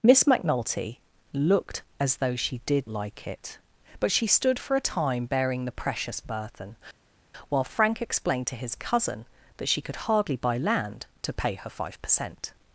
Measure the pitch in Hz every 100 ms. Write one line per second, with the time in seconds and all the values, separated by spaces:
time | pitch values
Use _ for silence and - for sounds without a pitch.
0 | 220 262 - 254 170 127 110 - 95 123
1 | _ _ _ 139 151 196 - - - _
2 | 139 - 127 123 - 120 - 143 123 107
3 | 104 - - - - - _ _ - -
4 | 208 - 220 - 262 254 - 269 - -
5 | 143 123 123 135 131 127 127 - 143 117
6 | - - - 110 107 - 98 110 - -
7 | _ _ _ - - 139 131 - 214 226
8 | 240 - - 127 123 113 120 - - 240
9 | - 110 110 - - - - - - -
10 | - 214 208 131 123 120 170 220 104 107
11 | - _ - - 120 95 - - 80 -
12 | - - 104 80 - - _